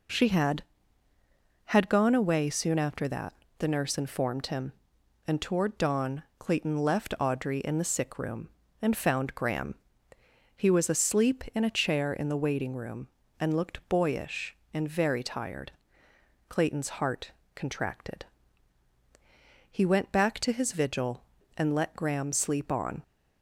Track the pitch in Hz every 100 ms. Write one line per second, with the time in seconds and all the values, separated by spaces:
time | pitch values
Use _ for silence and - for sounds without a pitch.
0 | - - 240 185 143 147 - _ _ _
1 | _ _ _ _ _ _ - 214 202 208
2 | 214 254 185 160 147 - 165 160 147 -
3 | 139 127 107 _ _ _ 156 147 139 -
4 | 139 - 127 131 - 135 131 - _ _
5 | _ _ - 156 - 180 208 - 151 139
6 | 131 139 - _ - 165 156 151 147 185
7 | - - 135 127 139 135 - 156 175 -
8 | 127 - - 117 - _ _ _ 220 226
9 | 170 131 135 - 123 78 69 - _ _
10 | _ - _ _ _ _ 196 180 170 156
11 | - 208 233 254 - 220 220 - - 151
12 | 143 - 147 147 147 139 131 127 117 117
13 | 131 _ _ _ 160 156 180 - _ 180
14 | 165 - - - - _ _ 156 151 160
15 | 160 123 123 127 113 67 67 - _ _
16 | _ _ _ _ _ - 160 147 139 -
17 | 139 123 - _ _ - 143 - 101 -
18 | - - - _ _ _ _ _ _ _
19 | _ _ _ _ _ - _ - 185 190
20 | - 196 208 - - 233 254 175 139 139
21 | 123 120 _ _ _ - 156 147 160 -
22 | 156 143 139 139 - 147 - 131 65 -
23 | - _ _ _